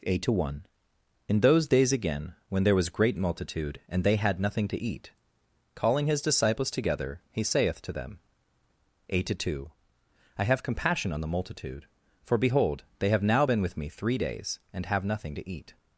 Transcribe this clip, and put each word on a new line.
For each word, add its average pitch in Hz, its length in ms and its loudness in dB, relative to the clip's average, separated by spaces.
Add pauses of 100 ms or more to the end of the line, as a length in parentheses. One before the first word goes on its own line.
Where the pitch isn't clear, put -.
Eight 92 200 0
to - 80 2
one. 76 340 -2 (640)
In 107 120 4
those 147 260 4
days 131 260 4
again, 80 400 -4 (160)
when 95 140 0
there 101 120 6
was 87 140 2
great 117 260 2
multitude 82 720 -4
and 90 160 -2
they 104 120 4
had 101 240 0
nothing 101 300 -2
to - 120 -4
eat; - 300 -8 (640)
calling 139 320 2
his 151 160 0
disciples 131 480 0
together, 73 580 -2
he 110 140 -4
saith 107 400 0
to - 100 -8
them: 71 260 -8 (920)
eight 90 160 0
to 98 80 0
two. 71 360 -6 (680)
I 101 60 0
have 127 180 2
compassion 135 500 -2
on 76 80 -2
the 78 60 -4
multitude, 80 580 -6 (380)
for 117 160 0
behold 120 440 2 (140)
they 98 120 0
have 104 120 2
now 113 240 4
been 123 180 2
with 90 160 -2
me 73 120 -6
three 117 280 -2
days 71 440 -4 (120)
and 92 120 -6
have 98 180 0
nothing 98 320 -4
to - 160 -8
eat. 82 240 -12 (240)